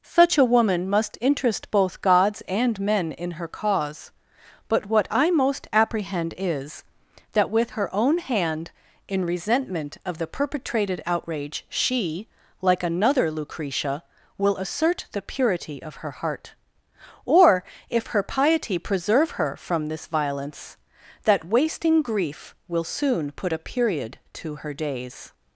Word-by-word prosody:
Such 345 0 +6
a 270 - +8
woman 210 -7 +3
must 210 +1 0
interest 260 -3 +1
both 195 -3 +1
gods 190 +2 +4
and 220 +2 0
men 195 -5 0
in 175 +1 -7
her 170 -1 -5
cause. 165 -5 -2 0.6
But - - +1
what 215 -2 +3
I 315 - +4
most 275 -5 +1
apprehend 200 -6 +1
is, 155 -6 -4 0.5
that 210 -2 +3
with 225 +1 0
her 200 -2 0
own 250 - +3
hand, 170 - -2 0.4
in 190 -2 -1
resentment 175 - -1
of 180 -3 -5
the 165 - -2
perpetrated 225 - -2
outrage, 160 -4 -4
she 205 -5 -1 0.3
(like 185 -1 +3
another 180 - +2
Lucretia) 150 -1 -4 0.4
will 200 0 +2
assert 315 - -1
the 205 - -4
purity 185 - -2
of 155 - -11
her - - -7
heart: - - -6 0.7
or, 330 - +7 0.3
if 235 -2 0
her 205 -3 +1
piety 275 - +1
preserve 210 - +1
her - - -1
from 165 -3 -3
this 155 +1 -6
violence, 145 -2 -4 0.5
that 200 -6 +4
wasting 315 - +3
grief 200 - -4
will 170 -1 -1
soon 170 - -1
put 180 +2 -3
a 160 - -2
period 170 - -2 0.2
to 155 -2 -7
her 150 - -4
days. 135 -4 -6
190 Hz, 140 wpm, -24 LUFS, 165-235 Hz, 0.7 s, a